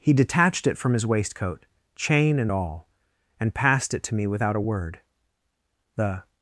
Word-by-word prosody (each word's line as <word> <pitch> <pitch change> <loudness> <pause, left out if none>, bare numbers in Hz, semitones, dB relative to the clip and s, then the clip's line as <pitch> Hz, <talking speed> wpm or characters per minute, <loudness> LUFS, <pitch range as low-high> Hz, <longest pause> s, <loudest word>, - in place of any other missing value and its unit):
He 150 -2 +5
detached 170 +7 +4
it 140 - +1
from 125 -2 +1
his 115 -1 0
waistcoat, 110 -4 -3 0.3
chain 150 -1 +3
and 110 -4 -1
all, 85 -4 -5 0.5
and 110 -2 -2
passed 130 +5 +3
it - - -3
to 115 - -4
me 105 -1 -1
without 105 +1 -1
a 105 0 -2
word. 100 -7 -5 1.0
The 100 -4 -3
110 Hz, 170 wpm, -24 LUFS, 100-135 Hz, 1.0 s, He